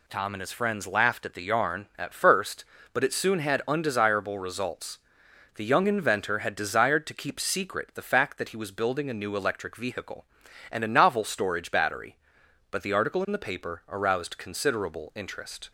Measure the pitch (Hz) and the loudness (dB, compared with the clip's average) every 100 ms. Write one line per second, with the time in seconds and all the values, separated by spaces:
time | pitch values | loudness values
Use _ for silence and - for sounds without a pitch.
0 | _ 104 98 98 92 - 117 107 95 101 | _ -4 -4 -6 -8 -2 -2 -2 0 4
1 | 120 - - - 90 113 92 87 104 - | 4 4 -10 -8 0 2 2 -2 -10 -10
2 | 87 - 180 104 104 - - - - 123 | -10 4 6 6 2 -10 -18 -20 -8 -2
3 | 131 - 185 190 147 135 - 151 156 123 | 0 2 0 2 2 0 0 0 2 4
4 | 110 107 101 101 92 90 92 78 - - | 6 4 0 -4 -4 -2 -4 -4 -12 -14
5 | _ _ _ - - - 107 147 202 208 | _ _ _ -20 -20 -8 2 4 4 2
6 | 143 104 - 104 110 104 104 113 123 156 | 2 0 0 -4 -4 -4 0 4 4 2
7 | 151 - 143 - - 190 185 - - - | -2 -10 -10 -6 -4 -2 -4 -6 -8 -12
8 | - 127 143 - 117 113 104 98 113 135 | 2 2 2 -4 -8 -6 -8 0 0 0
9 | 143 110 101 101 95 - 113 - 123 - | -4 -4 -2 0 0 -2 -10 -6 -6 -6
10 | - - _ _ - - - 117 110 127 | -8 -14 _ _ -20 -20 -10 -4 2 6
11 | 180 120 104 - 98 87 85 92 78 67 | 6 4 -4 -2 0 0 0 2 2 -2
12 | 55 _ _ _ _ _ _ 98 101 101 | -12 _ _ _ _ _ _ -6 0 2
13 | 127 185 196 202 - 90 87 87 - 101 | 2 0 -2 -4 -6 -8 -8 -12 -10 0
14 | 98 92 85 - - 87 147 113 95 78 | 2 2 -2 -12 -10 -2 -2 0 -4 -6
15 | 78 - 92 - - - - | -10 -12 -10 -12 -12 -14 -16